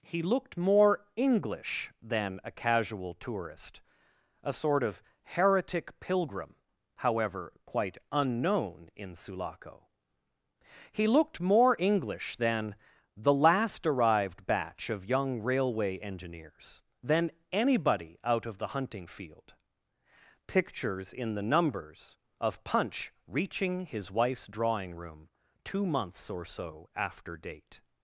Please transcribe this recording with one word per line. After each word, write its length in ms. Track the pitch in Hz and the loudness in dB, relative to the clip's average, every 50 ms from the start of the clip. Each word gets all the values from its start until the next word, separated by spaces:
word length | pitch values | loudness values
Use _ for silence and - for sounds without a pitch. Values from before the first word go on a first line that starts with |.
He 220 | _ - - 170 160 | _ -6 -4 -4 0
looked 340 | 180 233 262 - _ - | 0 0 0 0 _ -6
more 480 | 175 175 190 202 208 208 208 202 - - _ _ | 0 2 6 8 8 8 8 6 4 -2 _ _
English 760 | - 262 277 254 208 143 110 92 - - - - - - - - _ | 0 2 4 4 2 2 -2 -6 -6 -6 -8 -6 -6 -8 -10 -14 _
than 380 | - 113 117 110 104 98 95 92 - | -6 -2 0 0 0 -2 -4 -6 -10
a 80 | 113 | -12
casual 640 | - - - 117 117 117 110 - 110 95 92 90 85 | -12 -2 2 4 4 4 2 0 -4 -6 -6 -8 -8
tourist, 680 | _ - 127 113 98 85 80 76 - - - - - _ _ _ _ _ _ _ _ _ _ _ _ _ | _ -8 -6 -6 -6 -6 -8 -10 -14 -16 -18 -18 -20 _ _ _ _ _ _ _ _ _ _ _ _ _
a 80 | 143 | -6
sort 320 | 135 - - 151 143 143 131 | -4 0 0 2 2 4 2
of 200 | 107 98 - _ _ _ _ _ | 0 -2 -6 _ _ _ _ _
heretic 760 | - - 170 185 196 196 190 - - - 170 - - - _ | -6 0 2 4 4 4 2 0 -2 -6 -6 -6 -6 -20 _
pilgrim, 560 | - - 185 185 175 127 101 92 76 - - _ _ _ _ _ _ _ _ | -4 -2 0 0 0 -2 -4 -8 -10 -10 -16 _ _ _ _ _ _ _ _
however, 580 | - - 123 113 113 110 101 87 95 87 - _ _ _ | 0 0 2 2 2 0 0 -2 -6 -8 -8 _ _ _
quite 320 | - - 120 104 95 - - _ _ | -4 -2 -2 -2 -2 -6 -12 _ _
unknown 800 | - 147 139 131 120 117 135 180 208 180 113 92 85 82 85 82 _ | -2 0 0 2 0 0 0 0 0 0 -2 -4 -8 -12 -20 -20 _
in 200 | - 101 92 87 | -12 -12 -12 -12
Sulaco. 720 | - - - 95 92 90 82 82 _ - 78 - - _ _ _ _ _ _ _ _ _ _ _ _ _ _ _ _ _ - - - - - | -12 -12 -10 -8 -6 -6 -6 -8 _ -16 -18 -18 -18 _ _ _ _ _ _ _ _ _ _ _ _ _ _ _ _ _ -20 -20 -20 -20 -10
He 140 | _ - 214 | _ 0 2
looked 340 | 220 233 302 311 - - - | 4 6 4 4 2 -2 -4
more 380 | 175 185 202 226 247 254 233 - | 2 4 6 6 8 6 4 4
English 580 | 175 196 208 190 135 107 87 85 - - - | 2 2 2 2 0 -2 -6 -6 -8 -10 -2
than 400 | - 117 113 113 113 110 107 101 _ _ _ _ _ _ _ _ | 0 2 2 2 0 -2 -4 -8 _ _ _ _ _ _ _ _
the 180 | 104 107 143 143 | 0 2 4 4
last 520 | 139 147 160 175 202 226 214 - - - | 8 6 6 6 6 2 -2 -4 -2 -2
arrived 600 | 160 139 127 120 113 110 104 101 95 90 - - | 0 2 4 4 4 6 4 2 0 -4 -8 -2
batch 420 | - 110 95 82 82 - - - - | 0 0 0 0 -6 -10 -10 -6 -6
of 180 | 113 98 92 | -4 -6 -2
young 360 | 101 127 135 139 135 127 113 | -2 0 0 0 0 -2 -2
railway 560 | 104 123 131 135 131 127 113 110 104 98 95 - | 0 0 0 2 0 0 0 0 0 -2 -2 -4
engineers, 840 | - 104 95 90 87 85 85 82 80 78 _ _ - - - - _ _ _ _ - | -6 -8 -8 -8 -10 -12 -12 -12 -14 -16 _ _ -18 -18 -18 -18 _ _ _ _ 0
than 280 | 123 151 165 170 165 _ _ _ _ | 0 2 2 2 -2 _ _ _ _
anybody 680 | - 202 233 277 269 214 139 147 110 92 85 80 85 - - | -2 0 2 4 2 4 4 2 2 2 -2 -12 -16 -8 0
out 220 | 117 120 117 - | 0 0 0 0
of 120 | 120 101 95 | -6 -6 -6
the 100 | 107 101 | -8 -4
hunting 380 | - 135 135 - - 101 87 | -4 -4 -4 -4 -8 -10 -10
field 480 | 85 - - 92 78 78 80 _ - - _ _ _ _ _ _ _ _ _ _ _ _ _ - - _ _ _ | -12 -12 -14 -14 -14 -14 -20 _ -20 -20 _ _ _ _ _ _ _ _ _ _ _ _ _ -20 -20 _ _ _
pictures 680 | - - 190 180 - - - - 113 95 92 95 - - | 2 2 2 2 2 -8 -4 -4 -2 -2 -4 -6 -8 -6
in 220 | 123 123 113 107 | -4 -4 -2 -2
the 80 | 104 101 | -2 0
numbers 760 | 107 139 165 170 151 107 95 78 76 76 - - - - _ _ _ _ _ | 2 4 4 4 2 0 -4 -10 -12 -18 -20 -20 -20 -20 _ _ _ _ _
of 240 | 117 110 - - _ | -2 -2 -2 -2 _
Punch 480 | - - 233 156 101 - - - - _ _ _ - | 0 0 0 0 0 -4 -10 -10 -12 _ _ _ -6
reaching 580 | 92 139 196 - - - 196 180 180 180 185 | -4 -4 -4 -4 -4 -4 -4 -2 -2 -4 -6
his 240 | - - 107 95 - | -6 -6 -6 -6 -4
wife's 380 | 98 110 120 127 131 - - - | 0 0 2 2 0 -6 -10 -12
drawing 480 | 101 107 113 117 113 104 95 90 85 | -4 -2 0 0 0 0 -2 -6 -8
room 340 | 85 85 85 80 78 78 _ _ _ _ _ _ _ | -10 -10 -12 -12 -16 -20 _ _ _ _ _ _ _
two 240 | _ - - 196 208 | _ -6 -4 -2 0
months 420 | 185 151 131 104 87 - - - - | 0 0 0 -2 -2 -8 -16 -10 -8
or 160 | 101 87 85 | -8 -8 -8
so 460 | - - - 92 80 78 78 85 _ _ | -10 -8 -8 -8 -8 -10 -14 -20 _ _
after 400 | - 104 90 - - - 85 85 | -6 -6 -6 -6 -12 -12 -12 -12
date. 460 | 78 80 87 78 78 _ _ - - _ _ _ _ | -10 -10 -12 -12 -12 _ _ -20 -20 _ _ _ _